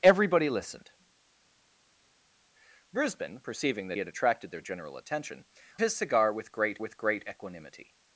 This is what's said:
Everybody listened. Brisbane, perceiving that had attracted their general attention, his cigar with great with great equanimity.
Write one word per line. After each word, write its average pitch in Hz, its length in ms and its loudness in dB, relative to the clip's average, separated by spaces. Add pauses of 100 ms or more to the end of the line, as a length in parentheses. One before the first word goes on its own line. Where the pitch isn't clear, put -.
Everybody 180 460 8
listened. - 420 -4 (2000)
Brisbane, 170 480 -4
perceiving 110 500 -4
that 90 100 -4
had 92 100 -4
attracted 113 420 0
their - 100 -10
general 78 380 -10
attention, 147 480 -10 (320)
his 220 160 -2
cigar 113 380 2
with 107 180 -8
great 107 280 -2
with 107 180 -10
great 107 300 -2
equanimity. 87 720 -16 (200)